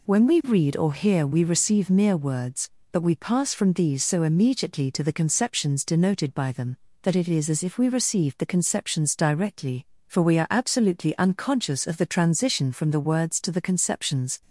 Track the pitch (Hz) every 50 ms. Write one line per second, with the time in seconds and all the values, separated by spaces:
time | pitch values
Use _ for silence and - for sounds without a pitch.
0 | _ - 196 208 233 254 339 339 294 262 226 185 151 139 143 - 165 156 143 -
1 | 165 208 196 165 147 139 147 165 175 165 170 - - - 214 208 180 - 185 190
2 | 208 208 190 160 139 139 131 123 123 123 131 - - - - - - _ - 180
3 | 165 175 165 _ - - 233 262 285 277 - - 208 190 170 190 175 151 139 135
4 | - - - 175 160 156 160 175 214 254 262 - - - - - 139 135 - -
5 | 147 156 151 - 165 156 - - - - - - - 147 139 139 - - 165 160
6 | 180 190 202 - - 143 - 147 135 131 123 - 123 123 131 _ - - - _
7 | - 190 170 185 170 175 170 160 151 165 156 151 - 185 - - 247 254 247 254
8 | - - - 202 160 139 - - 165 - - 175 170 - - 202 - - - 160
9 | 151 147 - - 170 151 147 151 196 202 _ - - 135 127 123 - - - _
10 | _ _ - 190 170 170 165 165 160 - - 233 240 - - 254 226 196 175 -
11 | - 156 - - 180 190 185 - - 262 277 247 - - 143 131 - - 165 -
12 | - - - 185 170 165 165 - 247 262 - - 139 131 127 - 156 156 147 151
13 | 139 151 160 160 165 160 - - - - 165 180 - - 185 175 - - - -
14 | - - 147 131 127 127 - - _ _